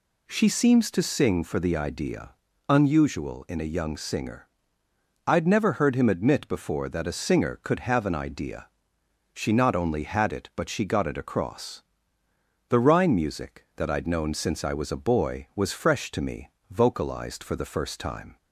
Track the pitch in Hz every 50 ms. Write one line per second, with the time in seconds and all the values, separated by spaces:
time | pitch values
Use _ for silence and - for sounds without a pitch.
0 | _ _ _ _ _ _ - - 220 208 - - - 240 240 240 214 - - -
1 | - - - - 151 113 92 85 80 - - 90 82 90 82 78 73 73 65 -
2 | 76 64 57 53 58 - _ _ _ _ _ _ _ - 143 143 147 135 151 156
3 | 151 131 - 90 73 69 62 65 - - 90 80 80 78 78 87 80 78 76 -
4 | - - - 82 67 62 58 - - _ _ _ _ _ _ _ _ _ _ _
5 | _ _ _ _ _ - 147 175 160 175 202 220 214 202 127 - 151 143 117 127
6 | 127 113 95 85 98 135 147 - - _ 92 82 - - 78 71 69 69 71 82
7 | 82 85 80 - - - 185 160 92 67 62 _ _ - 123 123 - 131 123 123
8 | 101 98 85 73 69 69 69 - 76 64 52 58 - _ _ _ _ _ _ _
9 | _ _ _ _ _ _ _ - - 117 110 120 127 127 - 90 87 82 78 76
10 | 76 - 90 104 107 101 - 64 - - _ - 85 - - - 107 90 113 104
11 | 92 76 65 71 - - - 107 78 58 55 - - - - - _ _ _ _
12 | _ _ _ _ _ _ _ _ _ _ _ _ _ _ 123 120 117 143 160 175
13 | 190 175 120 87 78 73 - - - - _ - _ _ _ - 82 76 76 71
14 | 67 82 82 82 78 78 78 - - 92 78 - - 73 71 73 76 - 80 69
15 | 71 117 123 110 80 65 62 67 71 _ _ 101 101 - - - - 170 147 -
16 | - - - - 71 65 60 57 65 _ _ _ _ _ 95 90 117 123 - -
17 | 82 67 64 60 60 60 - - - - 85 76 71 - - - 71 - - -
18 | - 76 58 53 - - - _ _ _